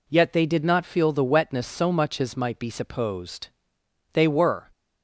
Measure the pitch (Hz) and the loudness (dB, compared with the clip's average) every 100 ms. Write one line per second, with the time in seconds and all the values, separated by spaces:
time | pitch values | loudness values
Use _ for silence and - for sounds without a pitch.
0 | _ 160 165 170 160 165 160 175 170 175 | _ 2 2 2 0 0 2 0 0 0
1 | 156 143 127 156 160 127 117 - 170 170 | 2 2 2 2 2 -4 -6 -2 0 0
2 | 151 - 127 - 123 113 117 - 117 - | -2 -2 -6 -2 -4 -4 -8 -8 -8 -4
3 | 113 95 90 - - _ _ _ _ _ | -4 -4 -10 -14 -16 _ _ _ _ _
4 | _ - 160 147 170 95 - _ _ _ | _ 0 2 4 2 0 -10 _ _ _